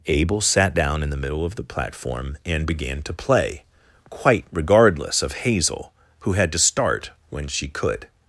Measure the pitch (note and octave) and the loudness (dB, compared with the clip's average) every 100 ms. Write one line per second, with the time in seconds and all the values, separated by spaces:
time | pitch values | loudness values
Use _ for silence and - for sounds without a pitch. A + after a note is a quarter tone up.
0 | - D2+ E2+ G#2 - G2+ F#2+ D#2+ D2 D2+ | 0 0 2 0 2 4 2 2 0 -2
1 | D2 C#2 C#2 D2+ E2+ - A#1+ - A1 - | -2 -4 -4 -4 -4 -6 -8 -6 -8 -8
2 | - B1 C2+ C#2+ - D#2 E2 D#2 C2 C#2 | -8 -6 -8 -8 -4 -2 -2 -2 -4 -6
3 | D2 F2 - B2 A1+ - _ _ _ _ | -8 -8 2 2 2 -6 _ _ _ _
4 | _ - C#3 A2 - - D2+ G#2 A2+ D#2+ | _ 0 2 2 0 -4 6 8 8 4
5 | - - C#2+ - B2 G#2 D2+ - - _ | -4 -4 -4 -2 0 0 0 -4 -12 _
6 | _ _ - G2 F2 F#2+ - - A2 A1 | _ _ -2 2 2 2 2 2 0 -2
7 | - _ _ D2 C#2+ - C#2 - D2 G1+ | -6 _ _ -10 -6 -6 -6 -4 -4 -4
8 | - _ | -10 _